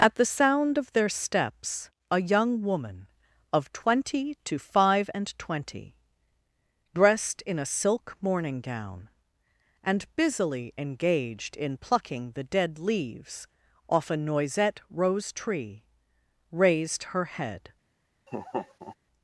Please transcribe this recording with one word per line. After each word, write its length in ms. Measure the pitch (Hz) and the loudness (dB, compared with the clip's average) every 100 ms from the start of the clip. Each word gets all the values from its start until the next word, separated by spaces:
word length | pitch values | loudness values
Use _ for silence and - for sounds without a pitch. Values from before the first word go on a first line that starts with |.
At 140 | 226 | 4
the 100 | - | 4
sound 540 | 247 - 277 285 294 285 | 0 4 4 4 2 0
of 120 | 254 | 0
their 160 | 233 214 | 0 0
steps 800 | - - 190 120 _ - - - _ _ | -2 -2 0 0 _ -10 -10 -12 _ _
a 100 | 180 | 0
young 440 | 180 202 233 240 | 4 4 4 0
woman 420 | 202 180 113 92 95 _ _ _ _ | 0 -2 -4 -12 -18 _ _ _ _
of 180 | 156 139 | 0 0
twenty 640 | - 226 247 - 285 277 294 | -2 2 2 0 -4 -4 -8
to 120 | - 147 | -4 -6
five 540 | - 202 190 196 202 | 2 6 6 6 2
and 240 | 202 202 - | -4 -6 -8
twenty, 600 | - 156 - - 98 _ _ _ _ _ _ _ _ _ _ | -4 -4 -4 -12 -16 _ _ _ _ _ _ _ _ _ _
dressed 460 | 170 202 214 - - | 4 6 6 -4 -8
in 180 | - 165 | -6 -4
a 60 | |
silk 500 | 143 - 202 233 - - | -4 0 0 0 -4 -6
morning 400 | 190 180 160 131 | -2 0 -2 -6
gown, 480 | 127 120 101 90 107 _ _ _ _ _ _ _ | -6 -6 -8 -12 -16 _ _ _ _ _ _ _
and 240 | - 196 - | -2 -2 -2
busily 580 | - 320 247 175 127 120 - | 0 0 2 -2 -2 -8 -8
engaged 800 | 143 131 170 165 120 107 - - | -8 -2 2 2 0 -8 -12 -6
in 220 | 147 135 | -6 -6
plucking 540 | - 240 - 131 123 | 0 0 0 -8 -8
the 100 | 139 | -10
dead 340 | 135 196 170 156 | -2 -2 -2 -4
leaves 680 | 180 220 127 - - - - _ _ _ - | -2 -2 -2 -10 -14 -16 -18 _ _ _ 0
off 220 | 160 - | 0 0
a 60 | 156 | -4
noisette 640 | 151 147 147 202 208 - _ | 0 0 0 2 0 0 _
rose 420 | 156 185 196 - | -2 0 0 -6
tree, 500 | - - 180 107 107 _ _ _ _ _ _ _ | -8 -6 -4 -6 -14 _ _ _ _ _ _ _
raised 520 | 165 185 160 160 - - | 4 4 4 -2 -6 -4
her 100 | 185 | -4
head. 480 | 175 - 127 95 - _ _ _ _ _ _ 110 - 120 - _ - - _ _ | -4 -6 -6 -8 -14 _ _ _ _ _ _ -12 -8 -8 -8 _ -20 -20 _ _